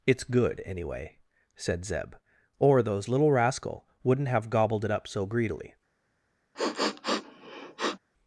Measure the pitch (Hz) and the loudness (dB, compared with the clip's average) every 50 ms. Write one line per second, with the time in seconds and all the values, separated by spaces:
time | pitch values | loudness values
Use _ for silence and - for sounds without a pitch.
0 | _ 131 127 - - - 123 123 117 82 - - - - 95 90 85 73 64 62 | _ 2 0 0 -2 0 2 2 2 2 0 -4 -8 -8 -8 -6 -6 -6 -8 -8
1 | 73 - _ _ _ _ _ _ _ _ _ - - - 90 87 87 98 87 67 | -10 -12 _ _ _ _ _ _ _ _ _ -8 -4 -4 -4 -4 -4 -6 -6 -6
2 | - - - - _ _ _ _ _ _ _ _ 135 139 139 127 110 113 101 101 | -6 -8 -16 -20 _ _ _ _ _ _ _ _ 4 6 6 6 4 2 0 -2
3 | 101 117 123 139 151 151 139 123 117 123 135 - - - - - _ _ _ _ | -2 0 2 4 4 4 6 4 4 2 0 -2 -8 -8 -10 -10 _ _ _ _
4 | - 123 127 135 143 127 123 113 110 110 117 113 110 110 113 104 107 104 104 101 | 2 2 2 2 2 0 0 0 0 0 2 2 2 2 2 -2 0 -2 -2 -4
5 | - - - 107 98 98 113 120 117 104 82 - - - - _ _ _ _ _ | -4 -6 -6 -4 -4 -2 0 0 0 0 -2 -6 -8 -14 -18 _ _ _ _ _
6 | _ _ _ _ _ _ _ _ _ _ _ - - - - - - - - - | _ _ _ _ _ _ _ _ _ _ _ -4 -4 -4 -2 -2 -4 -4 -4 -6
7 | - - - - - - - - - - - - - - - - - - - - | -4 -4 -4 -4 -6 -12 -20 -20 -20 -18 -18 -16 -18 -18 -8 -4 -4 -4 -4 -6
8 | _ _ _ _ _ | _ _ _ _ _